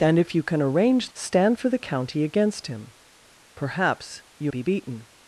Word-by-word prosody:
And 160 +1 +5
if 170 0 +2
you 165 - +2
can 155 -2 0
arrange 220 - +3
stand 205 +6 +2
for 255 - 0
the 255 - +1
county 135 - -4
against 210 +7 0
him; 120 -4 -11 0.6
perhaps - - -2
you 150 -1 -3
be 125 -3 -4
beaten." 125 - -4
160 Hz, 170 wpm, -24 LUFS, 135-205 Hz, 0.6 s, And